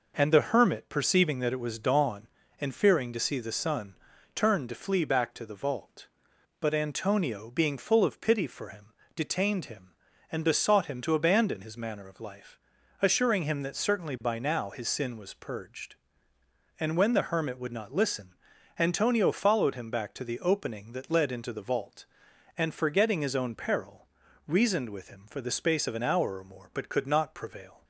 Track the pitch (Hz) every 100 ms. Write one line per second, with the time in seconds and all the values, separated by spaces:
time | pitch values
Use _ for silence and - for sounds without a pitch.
0 | _ - 147 151 - 233 226 110 _ 147
1 | 131 185 165 131 123 127 120 110 127 143
2 | 139 101 - _ _ _ 143 - 202 165
3 | 123 117 - 139 113 - 170 139 101 -
4 | _ - _ - 214 196 120 120 - 190
5 | 139 131 120 - 110 101 139 127 _ -
6 | - _ _ _ _ _ 151 151 151 -
7 | 190 208 156 101 113 131 156 139 - 226
8 | 175 - - 226 147 - 107 98 - _
9 | _ - 151 - 202 202 - 101 - _
10 | _ _ _ 160 160 165 - 208 - 127
11 | 143 156 160 208 214 101 107 107 113 104
12 | 95 - 110 101 - - _ _ _ _
13 | 196 - 247 202 151 143 139 139 - 202
14 | 165 127 120 117 131 160 101 - 117 -
15 | 131 117 98 - - 120 95 - - -
16 | _ _ _ _ _ _ _ _ 156 165
17 | 214 233 - 170 147 127 123 117 104 143
18 | 214 - 92 _ _ _ _ - 170 175
19 | 226 233 180 - 202 220 151 127 113 117
20 | 101 - 117 120 175 202 135 107 104 123
21 | - 165 143 123 117 107 98 123 90 -
22 | - _ - _ _ - 160 - 156 165
23 | 220 180 143 131 123 110 - 180 95 -
24 | _ _ _ _ - 175 233 180 120 101
25 | - 101 104 143 117 - 165 156 - 113
26 | 123 175 123 95 95 95 95 - 120 143
27 | 131 151 151 - 110 101 95 -